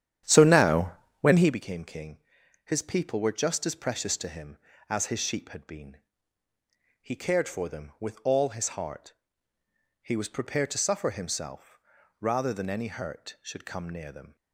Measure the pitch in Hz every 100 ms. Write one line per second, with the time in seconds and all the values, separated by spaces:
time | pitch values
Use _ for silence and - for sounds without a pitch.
0 | _ _ - - 156 165 95 80 87 -
1 | _ _ 147 180 175 120 - 87 82 80
2 | 78 - _ _ _ _ - 151 - 185
3 | - 107 110 107 156 - 165 - - 113
4 | 101 - 87 80 73 71 _ - _ 107
5 | - 117 - 110 - - - 78 69 67
6 | _ _ _ _ _ _ _ _ _ _
7 | - 127 - 180 - - 85 78 73 _
8 | 107 - 131 135 139 113 - - 80 -
9 | - _ _ _ _ _ _ _ _ _
10 | - 113 104 - 123 147 139 - - 196
11 | 147 101 85 - 73 67 - _ _ _
12 | _ _ 110 123 131 101 95 104 113 -
13 | 87 - - - - - - 92 85 85
14 | 76 69 73 _ _